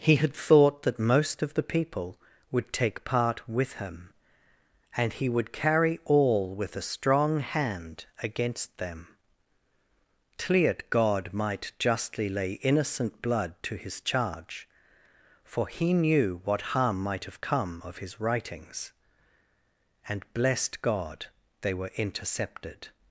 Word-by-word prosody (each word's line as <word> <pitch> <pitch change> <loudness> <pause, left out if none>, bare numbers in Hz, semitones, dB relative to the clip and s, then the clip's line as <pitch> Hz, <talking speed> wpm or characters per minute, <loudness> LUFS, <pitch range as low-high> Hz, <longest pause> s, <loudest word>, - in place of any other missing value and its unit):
He 155 -1 +8
had 150 0 +1
thought 145 -2 +7
that 125 - 0
most 125 +8 +3
of 150 -1 -3
the 155 - +2
people 160 - -3 0.3
would 125 -1 -2
take 115 -5 0
part 120 -2 0
with 130 +4 -1
him, 90 -3 -10 0.9
and 120 -3 +1
he 135 - -1
would 120 -2 -1
carry 160 +2 +3
all 115 -10 +4
with 100 -3 -5
a - - -5
strong 150 +3 +2
hand 100 - -4 0.2
against 120 +2 -3
them; 85 -2 -8 1.3
tliat 180 -3 +2
God 105 -6 +2
might 105 -2 -3
justly 115 -3 0
lay 95 -1 -3
innocent 135 -4 +1
blood 115 -8 -1
to - - -5
his - - -8
charge, - - -3 0.8
for - - -3
he 170 +2 0
knew 150 - +3
what 105 0 -1
harm 125 -7 +2
might 95 -1 -4
have - - -14
come 85 -1 -2
of 90 0 -11
his 95 +3 -10
writings, 115 +1 -4 1.2
and 100 -2 -5
blessed 130 +1 +1
God - - -3 0.3
they 95 -2 -1
were 95 +1 -6
intercepted. 105 -4 -5
115 Hz, 130 wpm, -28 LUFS, 100-145 Hz, 1.3 s, He